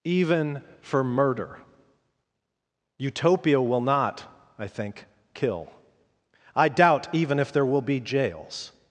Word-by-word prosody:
Even 165 -5 0 0.2
for 135 -3 -1
murder 130 -3 -1 1.4
Utopia 155 +2 +2
will 125 0 0
not, 135 +2 0 0.3
I 105 - -9
think, 105 0 -10 0.3
kill. - - -4 0.8
I - - +5
doubt 175 +3 +4
even 160 -3 0
if 140 - -1
there 145 -2 +3
will 135 +1 +1
be 140 -1 -1
jails. 130 +3 -4
140 Hz, 115 wpm, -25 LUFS, 130-155 Hz, 1.4 s, I